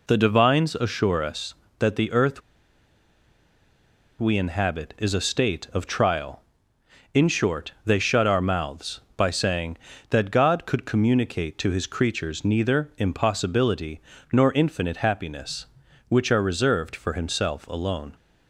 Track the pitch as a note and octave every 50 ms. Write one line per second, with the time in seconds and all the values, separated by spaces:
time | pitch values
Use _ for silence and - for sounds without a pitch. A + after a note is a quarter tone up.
0 | _ - A#2+ A2 A2 G#2+ G#2 A2+ A#2 B2+ C3+ D3+ E3 D3+ - - B2+ G#2+ - -
1 | A2 G2+ F2 E2 D2+ D2+ - - - - - _ _ _ _ _ A#2 A2 G2+ -
2 | A2 A2+ A2+ A#2+ C3 C#3 C#3 - _ _ _ _ _ _ _ _ _ _ _ _
3 | _ _ _ _ _ _ _ _ _ _ _ _ _ _ _ _ _ _ _ _
4 | _ _ _ - A#2 A2 G#2+ G2+ F#2 F2 E2 G2+ G2+ F2+ D#2+ D#2+ D2+ - - -
5 | G#2+ G2+ F#2+ F#2 - - - - C3 A2+ E2+ D#2 - - - F#2 - - - -
6 | A#2 F#2 E2+ D#2 C#2+ C2+ - - _ _ _ _ _ _ _ _ _ _ _ -
7 | _ _ - C3+ D#3 E3+ - - - F#2+ E2 D2+ - - - _ _ G#2+ G#2+ G2
8 | - - - A#2+ A2 G#2+ G2 F#2 F#2 F#2+ F#2 F2 D#2+ C#2+ C#2+ E2 - - - -
9 | _ _ _ - G2+ F#2 E2+ - - G2 F2+ F2 E2+ E2 E2 - - - - -
10 | - _ - A2+ G#2 G2 G#2+ B2 C3+ D#3 E3+ E3+ - - - B2+ - - - G#2+
11 | G#2+ A#2 B2+ B2+ A#2 - - - E2+ D#2 - - - G2+ F2+ F#2 - - - -
12 | B2+ A#2 G#2+ - E2 D#2+ D#2 - - G2+ G#2+ A2 A2+ A#2+ C3 D3 D3+ D3 _ -
13 | - F#2 D#2+ - - A2+ G2 - - F#2 F2 A#2 B2+ A#2+ F#2+ D2+ E2 D#2 D#2 -
14 | _ - - - - _ - B2 C3+ C3+ B2+ C#3 D#3+ D3+ - - F2+ F2 E2 -
15 | - A2 G2+ - E2 D#2+ D2 C#2 C#2 - - - - _ _ - _ _ - _
16 | _ _ A#2 B2+ B2 - B2 G#2+ G2 F#2+ F2 E2+ B2 C3+ A#2+ E2+ D#2 - - -
17 | - - D#2 F2 E2 E2 - - G2+ E2+ D2 C#2+ - - E2 E2+ F2 G2 F#2+ D#2
18 | D2 C#2+ - _ _ _ _ _ _